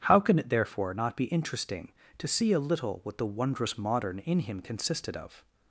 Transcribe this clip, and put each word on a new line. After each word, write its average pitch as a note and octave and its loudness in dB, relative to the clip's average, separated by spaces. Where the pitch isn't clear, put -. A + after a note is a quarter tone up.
How G3 8
can G3 6
it B2+ -4
therefore G#2 0
not A#2 -2
be C3 0
interesting B2+ -4
to - -8
see A3 2
a F3 4
little C#3 -2
what G#2 -8
the A#2 -2
wondrous A#2 -2
modern G#2+ -2
in E3 0
him G2+ -6
consisted - -4
of? - -12